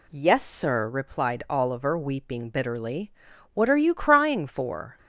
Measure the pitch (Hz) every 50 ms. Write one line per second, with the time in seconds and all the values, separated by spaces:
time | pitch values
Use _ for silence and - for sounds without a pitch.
0 | _ _ - 143 139 170 220 262 - - - - - 151 127 113 107 110 123 135
1 | 135 - - - 135 123 123 120 - - 147 135 127 127 127 120 135 139 165 170
2 | 143 139 135 135 - - 127 120 117 117 113 135 127 123 120 120 113 113 127 165
3 | 208 202 _ _ - - - - - _ _ 202 220 240 285 294 302 330 339 -
4 | - 302 294 285 294 311 285 202 151 131 - - 131 120 90 80 - 117 - _
5 | _